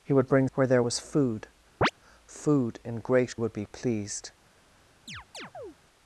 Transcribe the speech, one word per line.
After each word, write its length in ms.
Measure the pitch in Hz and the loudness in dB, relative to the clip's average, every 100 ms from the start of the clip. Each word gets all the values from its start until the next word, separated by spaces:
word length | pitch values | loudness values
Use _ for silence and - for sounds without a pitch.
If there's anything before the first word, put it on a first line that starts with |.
He 100 | - | 2
would 140 | 139 127 | 2 4
bring 200 | 135 135 | 2 2
Where 120 | - 131 | 0 4
there 160 | 127 | 4
was 180 | 120 - | 2 -4
food, 480 | - 160 131 110 - _ _ _ - _ - _ | -2 0 0 -2 -12 _ _ _ -2 _ -20 _
food 540 | _ - 156 147 117 - | _ -6 2 2 2 -4
in 120 | 117 117 | -10 -8
great 420 | - 127 123 | 2 2 2
would 180 | - 113 | -2 -4
be 140 | 107 101 | -4 -10
pleased. 640 | - 127 110 101 - - _ _ _ _ _ _ _ - - - - - 719 427 - _ _ | -6 -2 -2 -4 -10 -14 _ _ _ _ _ _ _ -20 -20 -20 -20 -18 -16 -18 -20 _ _